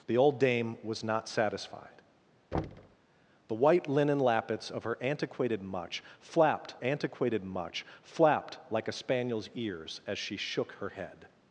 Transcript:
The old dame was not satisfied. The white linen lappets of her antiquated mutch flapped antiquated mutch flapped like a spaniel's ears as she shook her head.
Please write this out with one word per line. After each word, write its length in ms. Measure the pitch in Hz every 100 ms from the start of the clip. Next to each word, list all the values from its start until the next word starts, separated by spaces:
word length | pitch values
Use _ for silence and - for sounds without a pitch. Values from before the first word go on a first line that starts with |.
| -
The 100 | 117
old 220 | 143 127
dame 380 | 135 120 113 117
was 200 | 104 110
not 240 | 110 110 -
satisfied. 720 | - 107 98 - - - - _ _ _ _ _ - - - - _ _ _ _ _ _
The 60 |
white 340 | 110 143 175 151
linen 320 | 139 147 143
lappets 500 | 127 113 - 110 -
of 140 | 117
her 120 | 110 117
antiquated 600 | 127 147 139 - 123 107
mutch 400 | 95 92 85 - - -
flapped 560 | - 165 156 107 - -
antiquated 600 | 123 147 139 - 123 110
mutch 400 | 95 92 85 - - -
flapped 560 | - - 160 117 - - -
like 160 | 110 110
a 60 |
spaniel's 560 | - - 127 123 110 98
ears 460 | 123 110 85 80 - -
as 120 | 98
she 180 | - 101
shook 360 | - - 120
her 180 | - 98
head. 380 | - 87 - - _ _